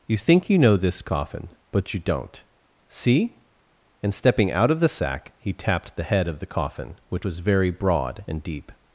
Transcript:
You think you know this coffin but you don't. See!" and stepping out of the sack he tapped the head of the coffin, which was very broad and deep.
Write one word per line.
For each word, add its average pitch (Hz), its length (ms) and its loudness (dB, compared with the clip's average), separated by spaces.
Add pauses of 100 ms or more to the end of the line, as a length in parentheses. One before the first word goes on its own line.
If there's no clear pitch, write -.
You 110 100 0
think 170 320 4
you 202 80 4
know 113 200 6
this 90 240 0
coffin 80 480 -6 (220)
but 98 220 -2
you 98 60 -4
don't. 76 440 -6 (440)
See!" 156 520 0 (640)
and 101 120 -2
stepping 110 380 2
out 113 200 2
of 160 80 0
the 165 80 2
sack - 500 -4
he 95 160 -6
tapped - 420 -4
the 85 80 -6
head 92 240 0
of 76 120 -8
the - 60 -8
coffin, 69 500 -6 (140)
which 92 180 -4
was 85 160 -4
very 95 300 2
broad 85 580 -2
and 78 160 -6
deep. 76 280 -10 (220)